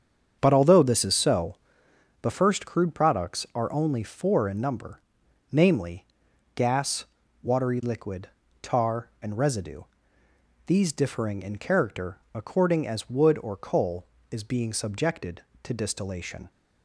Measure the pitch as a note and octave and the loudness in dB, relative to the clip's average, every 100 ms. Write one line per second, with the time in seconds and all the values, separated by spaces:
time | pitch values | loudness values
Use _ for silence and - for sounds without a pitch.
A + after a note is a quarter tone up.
0 | _ _ _ _ C3+ C#3 C#3 F#3 C3 A2+ | _ _ _ _ 4 6 8 8 8 2
1 | G2 - D#3 G#2 E2+ - _ _ _ _ | 0 0 2 2 -2 -10 _ _ _ _
2 | _ _ C3 - F#3+ F#3+ - E3 F3 - | _ _ -6 2 2 2 -2 0 0 2
3 | D#3 G#2+ F2 - - A#2 A2+ D3 D#3 B2+ | 2 2 -4 -8 -8 -4 -2 0 0 -2
4 | G#2 - F#3 F#3+ G2+ G2 C3+ A#2+ - - | -4 -4 0 2 0 -2 -4 -4 -10 -16
5 | _ _ _ _ _ C#3 F#3 C#3+ E2+ F2+ | _ _ _ _ _ 4 4 4 -2 -10
6 | _ _ _ _ _ - A#2+ C3+ C#3 - | _ _ _ _ _ 0 2 2 -2 -6
7 | - _ _ _ A#2 B2+ B2+ B2 A#2+ A2 | -10 _ _ _ -2 0 0 -2 -2 -6
8 | - F#2 F#2 _ _ _ - B2+ A2+ A#2 | -6 -10 -12 _ _ _ -2 0 2 -2
9 | - _ G#2+ G#2 D3 A2 E2 C#2+ - _ | -8 _ -8 -2 -2 -2 -8 -14 -18 _
10 | _ _ _ _ _ _ - F#3 F3+ - | _ _ _ _ _ _ 0 2 2 0
11 | C#3 - A2 G2+ F#2+ G2+ - F#3 A#2+ - | -2 -2 -4 -6 -8 -10 -2 0 0 -4
12 | F2+ - _ A2+ - F#3+ F3+ E3 C3+ A2 | -10 -10 _ -14 -6 0 2 0 -2 -6
13 | - B2+ D#3 D3+ A2 G2+ - E3+ G2 F2 | -6 4 4 4 -4 -10 -2 0 0 -4
14 | - _ _ A2+ G#2+ B2 A#2 A2 A2 G2 | -12 _ _ -10 -6 -4 -4 -4 -6 -2
15 | D#3 - F2+ E2+ _ _ - A#2 G#2 - | -4 -2 -10 -12 _ _ -10 -6 -4 -6
16 | G2 F2+ - - F2 _ _ _ | -8 -8 -10 -14 -18 _ _ _